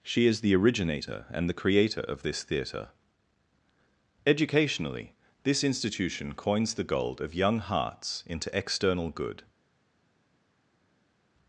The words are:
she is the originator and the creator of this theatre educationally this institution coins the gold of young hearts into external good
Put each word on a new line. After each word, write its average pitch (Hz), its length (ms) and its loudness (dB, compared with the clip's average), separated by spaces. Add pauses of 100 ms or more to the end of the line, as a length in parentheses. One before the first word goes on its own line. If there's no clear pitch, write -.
she - 220 2
is 110 160 4
the 98 140 6
originator 82 760 2
and 85 160 -2
the 87 120 -4
creator 101 420 4
of - 220 -6
this 76 200 -4
theatre 65 440 -4 (1400)
educationally 139 880 2 (300)
this 139 200 2
institution 98 720 -2
coins 107 420 0
the - 80 -4
gold 65 380 -2
of 76 140 -8
young 98 240 2
hearts 82 680 -4
into - 280 -6
external 90 540 0
good 62 340 -8 (2000)